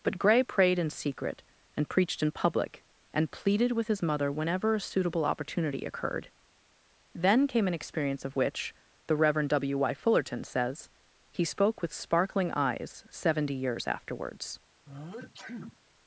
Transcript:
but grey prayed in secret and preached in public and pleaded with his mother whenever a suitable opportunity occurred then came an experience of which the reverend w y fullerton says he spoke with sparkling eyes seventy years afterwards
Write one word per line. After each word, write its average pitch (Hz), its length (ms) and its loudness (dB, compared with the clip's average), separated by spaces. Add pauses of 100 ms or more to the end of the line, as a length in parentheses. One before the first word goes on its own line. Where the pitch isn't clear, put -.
but 175 140 0
grey 226 260 4
prayed 185 380 4
in 165 100 2
secret - 540 -4 (320)
and 151 140 0
preached - 340 2
in 151 80 2
public - 540 0 (280)
and 156 180 0
pleaded 214 420 0
with 226 140 0
his 208 160 0
mother 143 280 0
whenever 175 440 0
a 208 60 -2
suitable 175 440 0
opportunity - 600 -2
occurred - 460 -6 (840)
then 208 340 4
came 220 200 2
an 180 60 0
experience 143 520 -4
of 139 140 -2
which - 380 -2 (320)
the 156 100 2
reverend 151 340 2
w 139 280 2
y 131 160 2
fullerton 175 500 0
says - 460 -2 (400)
he 175 140 0
spoke - 380 0
with 165 100 -6
sparkling 180 600 0
eyes 123 580 -2
seventy 151 440 0
years 131 320 -2
afterwards - 720 -8 (1500)